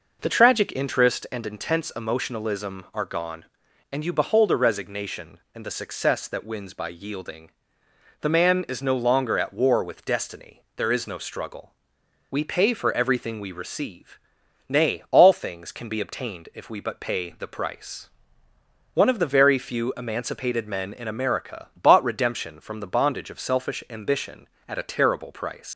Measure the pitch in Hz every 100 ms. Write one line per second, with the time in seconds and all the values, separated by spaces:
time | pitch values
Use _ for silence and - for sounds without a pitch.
0 | _ _ 123 - 240 220 196 - 139 -
1 | 123 - - 123 110 104 - 165 160 123
2 | 110 120 - 117 110 101 101 95 90 107
3 | 95 90 82 82 - _ _ _ _ 147
4 | 156 156 143 220 208 135 120 101 92 101
5 | 101 - 82 82 _ 113 107 - 101 -
6 | 156 127 - 104 - 110 95 95 85 87
7 | 101 98 85 80 80 _ _ _ _ _
8 | _ _ 147 160 180 185 - 127 135 131
9 | 120 131 123 98 95 98 131 117 87 85
10 | - 120 - 82 - - _ - 113 117
11 | 110 90 - 95 80 78 - _ _ _
12 | _ _ _ 139 151 - 220 226 117 -
13 | 123 123 117 110 98 87 87 - 135 87
14 | - - _ _ _ _ _ 139 156 87
15 | - 135 185 - 98 85 85 - 117 107
16 | 98 - 123 90 80 113 - 107 110 -
17 | - 98 87 - 92 - 90 - - -
18 | - _ _ _ _ _ _ _ _ -
19 | 226 226 156 135 139 135 - 120 117 -
20 | 120 110 - 135 127 117 107 98 95 104
21 | 113 110 131 104 - - - - 143 175
22 | 120 107 123 120 - 78 - 110 98 120
23 | 143 110 82 87 - 127 - 123 - 113
24 | 104 139 - 71 - _ - 117 - -
25 | 135 90 73 - 87 - -